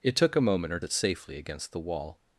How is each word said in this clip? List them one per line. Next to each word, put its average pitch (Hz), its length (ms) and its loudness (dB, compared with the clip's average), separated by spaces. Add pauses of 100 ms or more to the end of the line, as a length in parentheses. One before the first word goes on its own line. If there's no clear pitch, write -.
It 127 140 2
took 165 200 4
a 151 60 6
moment 90 320 2
or 87 100 -2
it 80 80 -8
safely - 460 -2
against 73 340 -10
the - 80 -8
wall. 80 400 -6 (200)